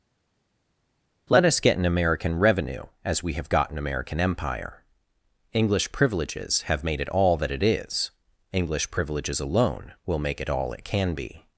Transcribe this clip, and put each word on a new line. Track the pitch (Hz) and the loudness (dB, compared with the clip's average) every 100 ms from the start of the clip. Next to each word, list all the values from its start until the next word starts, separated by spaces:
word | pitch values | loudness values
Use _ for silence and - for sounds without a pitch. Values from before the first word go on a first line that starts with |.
| _ _ _ _ _ _ _ _ _ _ _ _ _ | _ _ _ _ _ _ _ _ _ _ _ _ _
Let | 123 | 4
us | 175 - | 6 4
get | 127 - | 2 4
an | |
American | 90 87 85 80 85 85 | 2 4 2 2 0 4
revenue | 104 92 67 65 - _ | 4 4 -2 -8 -12 _
as | - - | -4 -2
we | 87 | -2
have | 78 78 | -6 0
got | 82 71 | 0 0
an | 78 | -4
American | 73 67 - 76 | -4 -4 -4 0
empire. | 92 87 69 60 - - _ _ _ _ _ _ _ | 0 0 -6 -6 -10 -14 _ _ _ _ _ _ _
English | 113 110 98 - | 0 2 2 0
privileges | - 139 95 76 - - - | 0 0 2 -4 -6 -4 -4
have | - 76 | 0 -2
made | 82 71 | 0 -2
it | 71 | -2
all | 92 95 80 | 2 2 2
that | 71 | -2
it | 69 | 0
is; | 101 101 - - - _ _ _ _ | 0 0 -4 -6 -6 _ _ _ _
English | 95 87 76 - | -2 0 -2 -2
privileges | - 76 73 71 71 | -4 -2 -4 -4 -4
alone | 69 92 117 53 - - - | 0 2 2 -2 -12 -12 -4
will | 80 | -2
make | 73 71 | -2 -4
it | - | -4
all | 65 64 | -2 -2
it | 58 | -6
can | - 101 92 | -4 0 0
be. | 76 62 - _ | -2 -8 -14 _